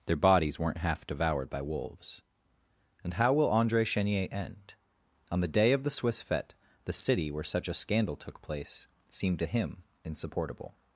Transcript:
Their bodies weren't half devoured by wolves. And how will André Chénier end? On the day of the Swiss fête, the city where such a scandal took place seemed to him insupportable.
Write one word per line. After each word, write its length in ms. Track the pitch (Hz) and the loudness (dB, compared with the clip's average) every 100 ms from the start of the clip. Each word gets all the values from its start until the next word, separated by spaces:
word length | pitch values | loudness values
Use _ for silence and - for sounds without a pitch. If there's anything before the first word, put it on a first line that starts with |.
Their 100 | - | -2
bodies 440 | 78 95 92 78 73 | 4 6 6 4 0
weren't 180 | 82 - | -4 0
half 280 | 82 78 | -2 -2
devoured 440 | - 73 80 73 67 | -6 -2 0 0 -4
by 120 | 69 | -6
wolves. 600 | 71 76 64 - - - _ _ _ _ _ _ _ _ | -4 -4 -6 -10 -16 -16 _ _ _ _ _ _ _ _
And 120 | 90 | -8
how 180 | 85 120 | 2 2
will 160 | 147 139 | 4 4
André 340 | 110 117 113 | 4 4 2
Chénier 480 | 113 113 101 101 95 | 0 0 0 0 -2
end? 440 | 101 95 92 - - _ _ _ _ _ | -6 -8 -12 -20 -20 _ _ _ _ _
On 100 | 90 | -2
the 60 | 87 | 2
day 240 | 104 113 | 4 4
of 120 | 135 | 4
the 60 | 139 | 0
Swiss 340 | - 120 - | 0 0 -2
fête, 280 | - 76 - - _ _ | -2 -4 -4 -18 _ _
the 80 | - | -2
city 380 | - - 113 78 | 2 4 2 0
where 120 | 73 | -4
such 240 | 80 90 87 | -2 -2 -2
a 60 | |
scandal 420 | 82 - 107 98 | -4 0 0 0
took 260 | 73 - - | -4 -10 -14
place 460 | - 73 71 - - _ _ | -8 -6 -6 -10 -12 _ _
seemed 300 | - 95 82 | -4 -2 0
to 60 | |
him 380 | 80 120 80 - - _ | 0 0 -2 -8 -20 _
insupportable. 720 | - 78 80 - 78 - - _ _ | -10 -6 -4 -4 -4 -6 -12 _ _